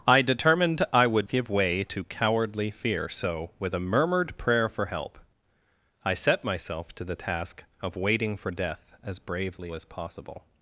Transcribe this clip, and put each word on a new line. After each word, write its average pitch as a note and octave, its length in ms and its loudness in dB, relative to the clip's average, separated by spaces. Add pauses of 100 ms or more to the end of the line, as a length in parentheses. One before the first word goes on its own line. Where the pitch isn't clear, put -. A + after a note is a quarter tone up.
I C3 160 8
determined D#3+ 680 2
I B2 140 8
would A2 240 2
give B2+ 220 -2
way G2 340 2
to G2 200 -6
cowardly G#2+ 680 0
fear, F2+ 380 -4
so, E2+ 420 -4 (100)
with F#2 140 -2
a F2+ 60 0
murmured E3 580 0
prayer A#2 320 2
for G2+ 160 -4
help, - 320 -8 (880)
I F#2+ 100 0
set - 300 2
myself F2+ 500 -4
to F#2 100 -10
the F2 120 -4
task - 480 -6 (180)
of F#2 140 -6
waiting G#2+ 420 0
for - 120 -6
death F2 420 -6 (120)
as F#2+ 160 -8
bravely F2+ 540 -6
as D#2+ 100 -10
possible. - 640 -12 (160)